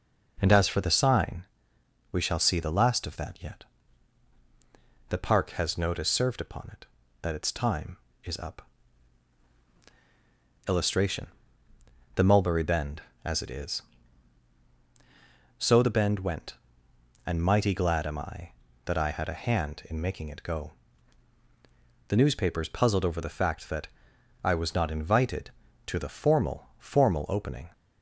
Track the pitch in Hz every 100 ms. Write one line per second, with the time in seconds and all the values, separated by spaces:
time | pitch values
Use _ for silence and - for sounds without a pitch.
0 | _ _ _ - 95 101 95 - 90 -
1 | 135 120 - 82 - _ _ _ _ _
2 | _ 90 - 85 - 87 78 87 123 120
3 | - - 76 - 80 - - _ _ _
4 | _ _ _ _ _ _ _ - _ _
5 | - 98 - 107 - - 82 - 85 85
6 | 78 - 127 - - - - - - _
7 | _ _ 85 78 - - 120 78 82 90
8 | _ _ - - 80 - - _ _ _
9 | _ _ _ _ _ _ _ _ - _
10 | _ _ _ _ _ _ - 90 - 95
11 | 98 - - - _ _ _ - - -
12 | - - 95 101 90 82 78 85 71 73
13 | - _ - 80 57 65 71 - - _
14 | _ _ _ _ _ _ _ _ _ _
15 | _ - - _ _ _ - 120 120 110
16 | 104 101 95 80 - - _ _ _ _
17 | _ _ - 85 87 104 104 95 90 80
18 | 76 76 76 80 85 - _ _ - 82
19 | 76 76 78 80 - 113 73 73 - 80
20 | 87 - 78 73 - 80 76 - _ _
21 | _ - _ _ _ _ - _ _ _
22 | _ 104 143 - 90 82 80 - 120 98
23 | 87 80 78 - 90 80 - 78 - -
24 | - _ _ _ 92 85 82 92 80 78
25 | 78 113 131 - - - - _ - 90
26 | 71 - 147 151 78 - - - - 143
27 | 127 78 73 104 - 64 85 _ _ _